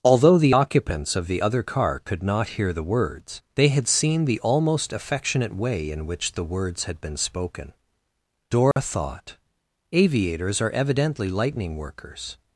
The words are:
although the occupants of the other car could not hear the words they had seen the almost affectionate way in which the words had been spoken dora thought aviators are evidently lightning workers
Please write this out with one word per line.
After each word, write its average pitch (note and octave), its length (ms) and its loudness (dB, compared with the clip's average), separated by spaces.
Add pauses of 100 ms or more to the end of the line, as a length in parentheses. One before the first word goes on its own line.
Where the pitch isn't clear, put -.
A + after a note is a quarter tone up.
although C3 360 8
the C#3 160 6
occupants G#2 640 2
of F2+ 100 -2
the F2+ 160 -2
other A2 220 2
car F2 380 -2
could F2+ 220 -6
not G#2 380 -2
hear F#2+ 100 0
the E2 120 -4
words E2 580 -4 (140)
they C#3+ 140 4
had C3+ 200 2
seen D#3 380 2
the A2+ 140 0
almost D#3 520 0
affectionate - 640 -4
way F#2+ 340 -4
in D#2 140 -6
which E2+ 280 -6
the F2+ 120 -4
words F2+ 400 -4
had E2 160 -8
been D#2 160 -8
spoken F2 560 -6 (760)
dora C3 320 4
thought - 540 -8 (560)
aviators G#2 680 2
are A2 100 0
evidently C#3 600 0
lightning F#2+ 480 -4
workers - 580 -12 (180)